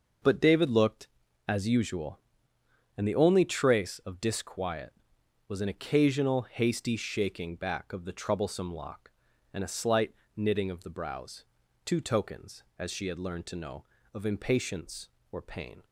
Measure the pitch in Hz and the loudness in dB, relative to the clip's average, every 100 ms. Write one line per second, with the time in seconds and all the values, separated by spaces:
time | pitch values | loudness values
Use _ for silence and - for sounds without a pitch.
0 | _ _ 139 - 156 160 160 113 107 _ | _ _ 2 6 6 6 6 4 4 _
1 | - _ _ _ - 104 101 120 104 92 | -20 _ _ _ -2 -2 2 2 2 -4
2 | 73 - _ _ _ _ _ _ _ - | -6 -10 _ _ _ _ _ _ _ -2
3 | 104 107 165 190 175 - 135 113 92 - | 0 4 6 6 4 2 4 4 2 -8
4 | - 90 113 107 - - 92 78 64 _ | -12 -4 -2 -2 -8 -6 -4 -4 -10 _
5 | _ _ _ _ _ 98 101 - - 147 | _ _ _ _ _ -4 -4 -4 2 4
6 | 147 135 135 131 117 - 117 117 127 113 | 4 4 2 0 -2 0 0 2 -2 -2
7 | - - 98 - 85 85 92 82 - 98 | -4 -2 -2 -2 -10 -6 -4 -6 -6 -10
8 | 87 - - 101 101 - 90 82 69 - | -10 -8 -2 0 0 -4 -6 -6 -10 -14
9 | _ _ _ _ _ 98 92 - 117 110 | _ _ _ _ _ -8 -6 -2 2 4
10 | 110 _ _ - 107 104 95 87 92 85 | 2 _ _ -2 0 2 0 -6 -10 -8
11 | 80 67 64 - _ _ _ _ - 170 | -8 -8 -12 -18 _ _ _ _ -2 -2
12 | - 113 - - - - _ - 90 - | 2 0 0 -12 -14 -20 _ -10 -8 -4
13 | 95 85 92 85 85 87 76 64 _ _ | -6 -4 -6 -6 -8 -8 -8 -12 _ _
14 | _ 107 104 101 - 127 - 92 - - | _ -6 -4 -4 0 0 0 -8 -10 -14
15 | - _ _ 85 - - 65 - _ | -16 _ _ -12 -10 -12 -12 -14 _